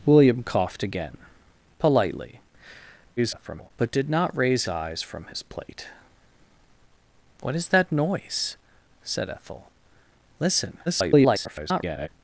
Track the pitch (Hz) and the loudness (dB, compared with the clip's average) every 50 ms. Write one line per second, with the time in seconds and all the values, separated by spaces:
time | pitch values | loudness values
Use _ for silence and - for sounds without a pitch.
0 | - 147 147 151 143 127 120 123 117 - - 104 92 87 - - - 101 92 92 | 6 8 8 10 8 8 6 2 -4 -2 0 0 0 0 -2 -6 -6 -4 -4 -6
1 | 82 69 62 - - - - _ _ _ _ _ _ _ _ _ - 156 139 120 | -6 -8 -10 -16 -20 -20 -20 _ _ _ _ _ _ _ _ _ 2 4 4 4
2 | 101 85 - 71 62 64 - - _ _ _ - - - - - - - - - | 2 2 -4 -8 -12 -14 -16 -20 _ _ _ -20 -20 -20 -20 -20 -20 -20 -20 -20
3 | _ _ _ 120 120 110 - - _ - 80 80 - - _ - 123 113 - 139 | _ _ _ -2 -2 -2 -4 -10 _ -14 -14 -14 -16 -20 _ -4 -4 0 0 -2
4 | 135 143 151 165 180 - - - 127 127 127 120 - - 87 82 80 82 82 - | -2 0 0 0 0 0 0 0 0 2 2 0 0 -4 -4 -4 -6 -6 -8 -10
5 | - - - 82 85 - - - - _ - - - - - - - - - - | -10 -12 -12 -14 -14 -12 -14 -14 -14 _ -14 -14 -12 -12 -16 -18 -18 -18 -20 -20
6 | - _ _ _ _ _ _ _ - _ _ _ _ _ _ _ _ _ _ _ | -20 _ _ _ _ _ _ _ -20 _ _ _ _ _ _ _ _ _ _ _
7 | _ _ _ _ _ _ _ - - 127 139 165 170 - - 185 180 - 160 147 | _ _ _ _ _ _ _ -8 -6 -4 -4 -4 -2 2 2 2 2 2 0 0
8 | 147 175 196 - - - - - - - - _ _ _ _ _ _ _ _ _ | 0 0 -2 -6 -8 -10 -8 -8 -8 -8 -10 _ _ _ _ _ _ _ _ _
9 | _ - - - - - - - _ - - - - - _ _ _ _ _ _ | _ -8 -6 -6 -6 -6 -8 -14 _ -16 -16 -16 -18 -20 _ _ _ _ _ _
10 | _ _ _ _ _ _ _ _ 151 185 - - - 92 - - - 170 175 - | _ _ _ _ _ _ _ _ -2 0 0 -2 -4 -6 -12 -8 -6 -6 -2 -2
11 | - 82 117 147 131 131 107 98 - - - - 76 - 185 - - 87 76 - | 2 4 6 6 6 6 4 0 -4 -8 -12 -12 -6 -4 -4 -4 -2 -6 -6 -6
12 | 78 80 - _ | -8 -12 -12 _